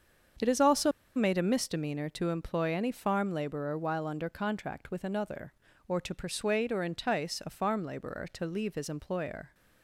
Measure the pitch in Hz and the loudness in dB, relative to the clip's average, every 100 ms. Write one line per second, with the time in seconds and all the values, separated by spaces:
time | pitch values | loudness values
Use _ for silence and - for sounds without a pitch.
0 | _ _ _ - 226 254 277 277 302 - | _ _ _ 0 2 6 6 8 4 0
1 | _ 254 202 180 180 247 - 165 147 147 | _ 2 4 4 4 2 0 -2 -2 -2
2 | 151 - 170 165 - 170 160 165 247 - | -4 -2 0 0 -2 0 2 2 -2 0
3 | 202 196 202 165 147 147 143 156 160 160 | 0 2 2 0 -2 -2 -2 -2 0 0
4 | 156 151 165 - 208 214 - - - 180 | -2 -2 -4 -2 -2 -2 -6 -8 -8 -6
5 | 190 208 202 - - _ _ _ - 180 | -2 -2 -2 -6 -10 _ _ _ -4 -4
6 | - 180 175 - 214 214 233 190 170 170 | -2 -8 -6 -2 2 2 2 0 -2 -2
7 | - 190 160 - - - 190 220 151 135 | 0 0 0 -6 -8 -2 0 0 -2 -6
8 | - - - - 165 185 214 156 147 151 | -6 -8 -8 -6 -4 -2 -2 -4 -4 -6
9 | - 180 147 - - _ _ _ | -4 -4 -4 -6 -12 _ _ _